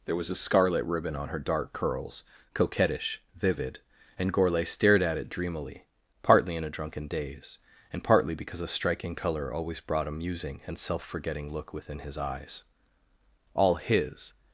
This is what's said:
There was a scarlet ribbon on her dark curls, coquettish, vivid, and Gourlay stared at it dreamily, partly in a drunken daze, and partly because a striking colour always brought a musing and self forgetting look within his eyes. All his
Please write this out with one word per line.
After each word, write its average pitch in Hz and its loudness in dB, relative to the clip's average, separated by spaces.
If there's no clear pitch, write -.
There 82 0
was 87 -2
a 90 -2
scarlet 90 4
ribbon 80 -2
on 71 -6
her 78 -4
dark 73 -2
curls, 69 -4
coquettish, - 0
vivid, 73 -2
and 92 -2
Gourlay 87 4
stared 104 6
at 82 2
it 65 -6
dreamily, 80 -6
partly 87 6
in 80 -2
a 78 -4
drunken 76 -6
daze, 71 -6
and 95 -6
partly 82 6
because 82 -8
a 85 -4
striking 90 -2
colour 76 -2
always 82 -4
brought 78 -2
a 76 -4
musing 80 -4
and 85 -6
self - -2
forgetting 78 -6
look 76 -8
within 76 -8
his 73 -8
eyes. 71 -6
All 92 4
his - -2